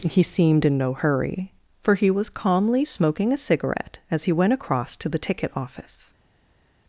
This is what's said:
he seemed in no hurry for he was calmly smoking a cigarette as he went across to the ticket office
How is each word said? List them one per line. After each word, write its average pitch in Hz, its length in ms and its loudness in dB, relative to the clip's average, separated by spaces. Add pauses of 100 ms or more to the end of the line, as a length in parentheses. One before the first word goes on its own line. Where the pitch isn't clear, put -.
he 180 140 4
seemed 156 420 4
in 143 120 2
no 131 160 0
hurry 147 560 -2 (340)
for 208 120 2
he 196 140 2
was 196 200 -2
calmly 214 560 0
smoking 190 500 0
a 285 40 0
cigarette - 640 -2 (120)
as 156 140 -2
he 180 80 2
went 180 200 2
across - 440 -4
to - 120 -6
the 156 100 -2
ticket - 380 -4
office - 500 -12 (840)